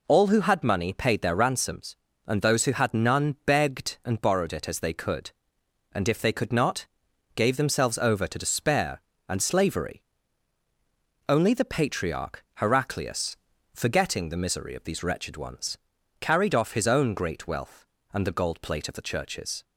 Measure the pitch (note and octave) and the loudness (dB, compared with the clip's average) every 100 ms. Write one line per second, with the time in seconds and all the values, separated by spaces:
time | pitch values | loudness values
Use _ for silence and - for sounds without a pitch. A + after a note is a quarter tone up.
0 | - D#3 G3+ G#3+ E3+ - B2 F#2+ F2 - | 6 4 6 4 4 2 2 2 0 0
1 | C3 G#2 F2+ F2 B2 B2+ - - - - | 0 2 2 2 2 2 -4 -6 -14 -18
2 | _ _ - G#2 A2 A2+ - B2+ B2+ A2 | _ _ -2 2 4 4 2 0 0 2
3 | A#2 C#3 D3 C3+ - C#3+ D3 C3 - - | 2 2 0 -2 2 2 2 -2 -10 -8
4 | - A2+ A2+ F#2+ E2 D#2+ - E2 E2 E2 | -4 0 2 2 0 -6 -6 -4 -4 -4
5 | - D#2+ - _ _ _ _ _ _ G2+ | -4 -4 -6 _ _ _ _ _ _ -2
6 | G2 G#2+ A2+ - A#2 A#2+ D3 - - _ | -2 0 -2 -2 -2 2 0 -2 -14 _
7 | _ _ _ - A#2 C3 D3 - B2 A2 | _ _ _ 0 2 2 0 2 0 2
8 | A#2+ G#2 F2 - - - - C#3+ D#2 C2 | 0 0 -2 -4 -4 -2 0 0 0 -6
9 | _ _ - F#2+ - F3+ G3 F#2 - - | _ _ -6 -2 0 2 2 0 -6 -10
10 | _ _ _ _ _ _ _ _ _ _ | _ _ _ _ _ _ _ _ _ _
11 | _ _ - C#3+ F#3 B3 A#3+ - C#3+ - | _ _ 0 4 4 2 -2 0 -2 -2
12 | F2 C#2 C#2 - _ - G#2+ C3 - - | -4 -4 -8 -14 _ -2 2 2 0 -8
13 | B1 - - - _ _ _ - A#2+ F#3 | -6 -6 -8 -10 _ _ _ -2 0 2
14 | F#3+ G#2 D#2+ E2+ F2+ - C#2+ B1+ - D#2+ | 0 -2 -4 -2 -2 -4 -6 -10 -8 -4
15 | E2 C2 - D2+ B1+ B1+ - - _ _ | -4 -4 -8 -10 -12 -8 -10 -10 _ _
16 | _ _ - E3 G#3 B2+ A2 A#2 A2+ C3+ | _ _ 0 2 2 0 0 -2 2 2
17 | B2+ F#2+ F2 D2 - D2 C2 - _ _ | 2 0 -4 -6 -6 -6 -8 -18 _ _
18 | _ G2+ G2 F2 F2 D#2+ - D#2 - - | _ -2 -2 0 -2 -4 -6 -6 -6 -10
19 | - D#2+ - - - - _ | -6 -6 -6 -10 -8 -10 _